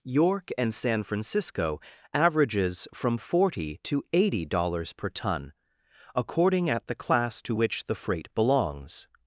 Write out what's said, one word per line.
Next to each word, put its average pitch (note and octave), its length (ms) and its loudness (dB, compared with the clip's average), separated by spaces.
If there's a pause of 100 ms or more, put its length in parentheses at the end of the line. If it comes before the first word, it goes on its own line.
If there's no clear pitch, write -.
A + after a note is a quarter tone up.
York E3+ 540 0
and A2+ 160 0
San A2+ 300 0
Francisco G2+ 760 -2 (340)
averages C3+ 800 2
from A#2 240 0
forty D3 640 0
to - 180 -2 (120)
eighty E3 320 2
dollars F2 480 -2
per G2+ 160 -6
ton, D2+ 420 -4 (640)
according F3 540 2
at A#2 180 -2
the A#2+ 80 -4
class - 460 -2
to A#2+ 120 -4
which A2 340 0
the A2 100 -2
freight F2 400 -4
belongs. G2 720 0 (180)